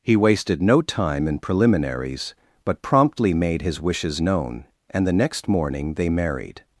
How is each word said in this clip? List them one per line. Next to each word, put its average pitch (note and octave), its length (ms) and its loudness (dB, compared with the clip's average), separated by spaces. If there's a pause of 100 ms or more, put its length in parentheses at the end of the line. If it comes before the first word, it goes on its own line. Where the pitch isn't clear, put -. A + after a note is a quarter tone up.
He A#2 120 4
wasted G2+ 460 2
no A#2 200 4
time D#2 460 -2
in D2 120 -2
preliminaries, C#2+ 920 0 (320)
but - 160 -4
promptly C3+ 520 2
made E2 280 0
his D#2 200 -6
wishes D#2+ 380 -4
known, D2 460 -2 (240)
and F#2+ 160 0
the F2+ 80 0
next A#2 340 0
morning D2+ 460 -2
they F2 160 -2
married. D#2+ 540 -4 (160)